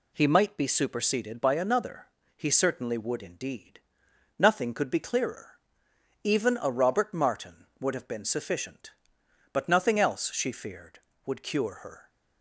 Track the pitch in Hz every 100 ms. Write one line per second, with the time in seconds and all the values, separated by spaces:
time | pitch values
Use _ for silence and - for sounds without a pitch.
0 | _ - 143 165 214 - 135 - 135 120
1 | - 131 104 120 131 147 196 247 - -
2 | - _ _ _ 151 - 180 - 120 117
3 | 107 120 95 87 131 123 - - _ _
4 | _ _ _ - 202 - 240 233 147 170
5 | - 247 208 - - _ _ _ _ _
6 | _ _ 208 208 226 240 139 120 127 131
7 | - 170 139 104 92 82 _ _ 135 127
8 | - 110 104 151 - 170 - 80 - _
9 | _ _ _ _ _ 139 - 180 226 214
10 | 175 101 - - 135 113 110 90 85 -
11 | _ _ - 131 - 147 110 90 87 -
12 | - _ _ _